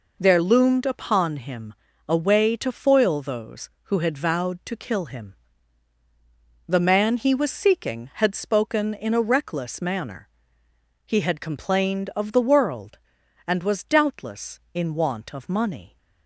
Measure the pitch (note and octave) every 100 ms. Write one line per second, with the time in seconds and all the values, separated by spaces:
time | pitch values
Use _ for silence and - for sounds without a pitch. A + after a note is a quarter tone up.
0 | _ _ F#3+ F3 F3+ A#3+ B3+ B3+ C4 -
1 | - G3+ E3 D3 B2 A#2+ A2 - _ _
2 | - E3 E3 G#3 A3 A3+ C4 - C#4 C4+
3 | A3+ D3 C3+ B2 A2+ A#2+ - _ _ G3
4 | E3 C#3 E3 E3+ F#3 F3+ - A#3+ - G#3+
5 | D#3+ B2+ G2+ - _ _ _ _ _ _
6 | _ _ _ _ _ _ - F3 F3+ F#3+
7 | G#3+ A#3+ C4+ C4 D4 - G4+ F#4+ - A#2
8 | A#2+ - G#3+ - - G#3+ G#3+ G#3+ G#3 G#3+
9 | A3 A#3 G#3+ C4 - D3+ B2 - F3 F#3+
10 | C3+ F#2+ G#2 _ _ _ _ _ _ _
11 | _ G#3+ D#3+ D#3+ E3 C#3+ - F#3+ F#3+ F#3+
12 | G3 - G#3+ B3+ A#3+ C#4+ G#3+ A#2+ G#2 -
13 | _ _ _ _ - F3+ F3+ G3+ - D4+
14 | D4 - B2 G2+ - - _ F3 E3+ D#3
15 | D#3 A2+ - C#3 - G3 A3+ C3 F2+ _
16 | _ _